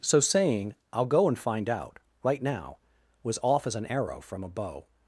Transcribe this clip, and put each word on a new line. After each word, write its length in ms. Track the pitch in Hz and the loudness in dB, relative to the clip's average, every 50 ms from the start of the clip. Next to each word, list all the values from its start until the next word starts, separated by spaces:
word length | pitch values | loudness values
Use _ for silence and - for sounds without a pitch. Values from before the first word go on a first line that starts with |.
So, 180 | - - - 147 | 2 4 4 4
saying, 540 | 139 - - 196 196 160 117 104 98 107 - _ _ _ | 4 4 4 4 4 4 2 0 -2 -6 -8 _ _ _
"I'll 140 | - 117 127 | -2 -2 2
go 220 | 123 139 165 202 | 4 4 4 6
and 100 | 170 123 | 4 2
find 320 | - - 123 110 110 101 117 | 2 0 -2 -2 0 0 -2
out, 300 | 120 98 - - _ - _ _ _ _ - | -2 -2 -4 -10 _ -20 _ _ _ _ 0
right 180 | 127 143 139 | 0 0 0
now," 360 | 127 139 135 95 73 65 67 _ _ _ _ _ _ _ _ _ | -2 -4 -4 -4 -8 -12 -14 _ _ _ _ _ _ _ _ _
was 160 | - 117 110 - - | -6 -6 -4 0 2
off 240 | 123 139 147 - | 2 2 2 0
as 80 | 127 107 | -2 -4
an 100 | 110 | -4
arrow 380 | 107 - 120 139 117 82 - - | -4 -4 -2 -2 -2 -4 -6 -10
from 240 | - - 95 95 95 | -12 -12 -10 -8 -8
a 40 | 90 | -8
bow. 360 | 90 113 104 90 73 71 - _ _ _ _ | -6 -8 -8 -6 -8 -12 -16 _ _ _ _